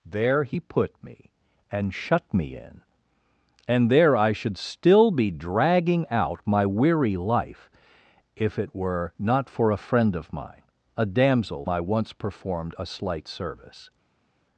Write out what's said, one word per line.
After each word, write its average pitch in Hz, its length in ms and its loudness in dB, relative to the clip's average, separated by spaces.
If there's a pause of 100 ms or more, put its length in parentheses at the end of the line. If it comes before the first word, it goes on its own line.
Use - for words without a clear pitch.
There 120 380 0
he 156 160 -4
put - 440 -4
me - 280 -20 (400)
and 101 220 -4
shut - 400 -4
me 69 220 -2
in, - 260 -18 (840)
and 120 220 4
there 143 280 6
I 110 160 2
should 107 240 -6
still 208 540 4
be 117 200 2
dragging 160 800 0
out 90 360 -2
my 104 200 2
weary 120 520 2
life, 98 520 -4 (640)
if 107 220 -2
it 101 180 -6
were 90 440 -4
not 123 300 0
for 110 220 0
a 101 60 0
friend 113 380 0
of 80 180 -10
mine, - 300 -14 (340)
a 113 80 0
damsel 107 640 0
I 87 120 -2
once 107 320 -4
performed 87 640 -8
a 92 80 -8
slight 87 420 -8
service. - 640 -14 (680)